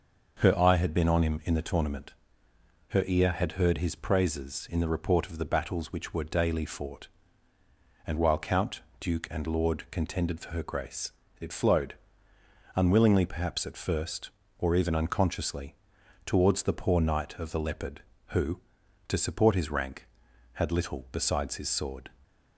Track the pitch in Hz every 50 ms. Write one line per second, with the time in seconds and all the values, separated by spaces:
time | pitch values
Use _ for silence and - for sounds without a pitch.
0 | _ _ _ _ _ _ _ - - 98 90 90 90 90 92 85 90 85 80 90
1 | 85 82 82 85 82 78 78 76 - 87 82 80 78 - - 85 78 73 71 71
2 | 69 - - _ _ _ _ _ _ _ _ _ _ _ _ _ _ _ - 101
3 | 92 - 92 90 90 90 82 - 90 82 - 90 90 87 85 73 87 82 - -
4 | - - 98 92 95 82 76 76 67 67 - - - - 85 85 85 80 80 80
5 | - - 90 85 78 - 82 80 80 76 80 76 76 - 92 85 80 - - 85
6 | - - - 85 76 76 - 85 85 85 82 80 78 - - - 76 69 69 -
7 | - - _ _ _ _ _ _ _ _ _ _ _ _ _ _ _ _ _ _
8 | - - 80 78 82 80 78 78 - - 90 92 104 117 - - - _ _ -
9 | - 90 82 82 - - 82 78 76 80 80 80 80 82 80 76 - - - 92
10 | 80 - - 92 87 82 82 80 - - 80 82 78 - - 71 65 - - -
11 | - - _ _ _ _ _ _ 85 82 - - - 110 92 78 71 69 - -
12 | _ _ _ _ _ _ _ _ _ _ _ _ _ - - 95 92 90 92 110
13 | 113 110 104 95 90 - - 87 90 87 - - - - - - - - 82 78
14 | 80 - - - - - _ _ _ _ _ - - 85 85 90 85 85 80 80
15 | 80 80 - - 98 87 - - - - - 71 69 69 - _ _ _ _ _
16 | _ - - _ _ - - 92 90 98 95 - - - 85 - - 101 90 85
17 | 80 80 78 76 73 - - - 82 78 - 82 78 78 76 - - 71 71 -
18 | - _ _ _ _ - - 95 73 73 92 - _ _ _ _ _ _ _ _
19 | _ - - 90 - - 82 - 110 110 92 92 78 76 73 71 67 67 67 -
20 | - _ _ _ _ _ - - - - - - 87 78 85 85 80 - 76 65
21 | 64 - - 76 - - 80 73 73 67 - - 73 - - - 78 69 65 65
22 | 65 - - _ _ _ _ _ _ _ _